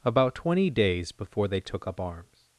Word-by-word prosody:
About 130 +1 +4
twenty 180 +2 +2
days 90 - +2
before 105 0 -3
they 95 -1 0
took - - -8
up - - -7
arms. 85 -2 -9
105 Hz, 185 wpm, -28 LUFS, 90-130 Hz, -, About